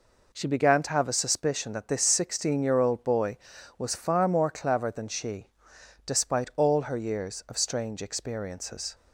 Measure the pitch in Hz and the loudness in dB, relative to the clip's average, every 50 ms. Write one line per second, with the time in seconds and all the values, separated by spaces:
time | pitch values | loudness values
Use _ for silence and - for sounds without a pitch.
0 | _ _ _ _ _ _ _ - - 139 143 127 147 143 139 147 151 - 156 151 | _ _ _ _ _ _ _ -6 -2 -2 0 4 6 6 6 6 4 0 0 0
1 | 131 120 120 - - 123 - - - 151 139 - - 113 107 110 - - 139 127 | 0 2 0 -2 0 -2 -2 0 0 -2 -2 -2 -6 -6 -6 -8 -4 -4 -2 2
2 | - - - - 175 - - - - 160 147 139 139 135 131 127 123 123 120 117 | 4 2 4 2 0 -2 -4 -2 0 0 2 2 2 4 4 4 4 4 2 0
3 | _ 127 120 117 107 101 107 _ - - - - - - _ _ 131 120 - - | _ 2 2 2 2 0 -4 _ -18 -20 -20 -20 -20 -20 _ _ -6 -6 -6 -4
4 | - - 165 180 185 185 180 165 156 151 - - - 143 127 120 120 117 110 - | -2 0 2 4 4 4 4 2 2 2 0 -4 0 0 0 2 0 -4 -4 -6
5 | 110 107 - - - 117 104 95 98 _ _ _ _ - - - - - - - | -8 -6 -8 -6 -6 -6 -8 -8 -12 _ _ _ _ -20 -20 -20 -20 -20 -20 -16
6 | _ - - - - _ 135 123 123 - _ - 151 147 147 151 139 143 135 120 | _ -4 -2 -2 0 _ 0 -2 -2 -2 _ 2 4 4 4 2 0 -2 -6 -4
7 | 110 110 107 104 95 95 - - - - 113 - - - - 123 113 110 107 98 | -2 -2 -2 -2 -4 -6 -8 -12 -14 -8 -4 -4 -4 -2 -2 -4 -4 -4 -8 -10
8 | 107 - - - _ 127 117 110 104 95 90 87 - - - - - - - _ | -10 -8 -8 -8 _ -6 -6 -6 -6 -8 -8 -10 -10 -12 -10 -10 -10 -10 -10 _
9 | _ _ | _ _